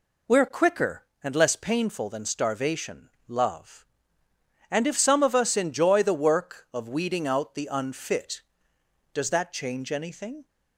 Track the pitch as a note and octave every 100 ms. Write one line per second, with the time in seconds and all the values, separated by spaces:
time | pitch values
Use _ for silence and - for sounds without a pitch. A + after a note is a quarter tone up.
0 | _ _ - B3+ C4 - E4+ E4+ A#2 E2+
1 | _ _ C#3 C3+ D#3+ - - A#3 A3 -
2 | G#2 G#2+ G#2+ - A#2 G#2+ C#3+ D#3+ - D2+
3 | - _ - A#2+ A#2 D#2+ - - _ _
4 | _ _ _ _ _ _ _ G#3 B3+ -
5 | - C#4+ C#4 B3 A#3 G#3 F3 B2+ F3 G3+
6 | G3+ D#3+ D3+ D#3+ F3 - _ B2 A2+ C#3
7 | F3+ F3+ D3 C3 D3+ - D3 C#3 C3+ C3
8 | - D#3 - - _ _ _ _ _ _
9 | _ D3 C3+ E3+ F3+ - C3 B2+ C3 D3
10 | E3 D#3 G#3 D4+ - _ _